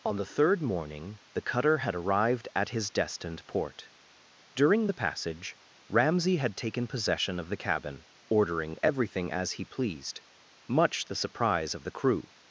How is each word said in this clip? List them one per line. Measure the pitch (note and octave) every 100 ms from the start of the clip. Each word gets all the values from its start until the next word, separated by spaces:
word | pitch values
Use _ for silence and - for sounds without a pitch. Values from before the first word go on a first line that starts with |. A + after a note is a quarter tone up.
On | A2+
the | G2+
third | F#2+ - D#3+ G3
morning | C#3 F2+ D2+ D2+ F2 G#2+ -
the | F#2
cutter | - A#2+ D3+ D#3
had | C3
arrived | F2 F2 G2 A2+ B2 -
at | F#2+ G2+
his | A#2 G2+
destined | - D#2+ - E2+ E2
port. | - G2 D2+ - - - - - - - -
During | B2+ D3 A3
the | G#3+
passage | F3+ F2 - E2+ D#2+ F2+ - - - -
Ramsay | G#2+ C#3 F3+ E3+ F3
had | C3
taken | G2 A#2+ B2 A#2+
possession | B2 G2+ E2 - F2+
of | E2+
the | G2
cabin, | - D#2 D2 C2+ - - -
ordering | G#2+ F2+ E2 D#2 D#2+
everything | - C#3 A2+ F#2+ F2
as | F2 F#2
he | -
pleased, | - - A#2+ D2+ C#2 - - - - - -
much | C3+ E3 -
the | -
surprise | A#2 - - A#2 F2 D#2+
of | D#2+
the | C#2
crew. | - C3+ F#2+ - - -